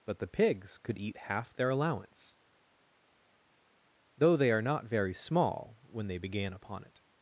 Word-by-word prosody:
But - - -6
the - - -5
pigs 95 0 +1
could 115 -5 -6
eat 105 +1 -6
half 105 +5 -5
their 125 0 +1
allowance, 145 +4 -2 1.8
though 165 +3 +7
they 140 -6 +5
are 110 -1 +4
not 140 +2 -1
very 105 -5 0
small 160 - 0
when 110 -3 -8
they 90 -2 -5
began 95 +2 -4
upon 95 - -12
it. - - -23
110 Hz, 160 wpm, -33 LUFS, 100-135 Hz, 1.8 s, though